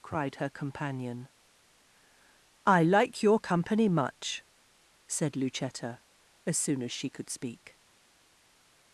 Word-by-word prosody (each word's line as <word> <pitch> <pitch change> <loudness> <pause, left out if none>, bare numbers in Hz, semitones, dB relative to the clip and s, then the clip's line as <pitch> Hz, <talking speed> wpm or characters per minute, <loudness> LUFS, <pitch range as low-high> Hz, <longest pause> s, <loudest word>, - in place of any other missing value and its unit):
cried 145 -5 -4
her 140 -3 -4
companion. 135 -4 -7 1.4
"I 185 -4 +8
like 210 +9 +4
your 215 +1 +7
company 210 +5 +2
much!" 160 -5 -1 0.6
said 155 -5 -1
Lucetta, 130 -2 -4 0.5
as 175 -3 +1
soon 145 -4 +1
as 120 0 -6
she 140 - -4
could - - -13
speak. 125 -4 -9
145 Hz, 105 wpm, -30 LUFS, 130-180 Hz, 1.4 s, I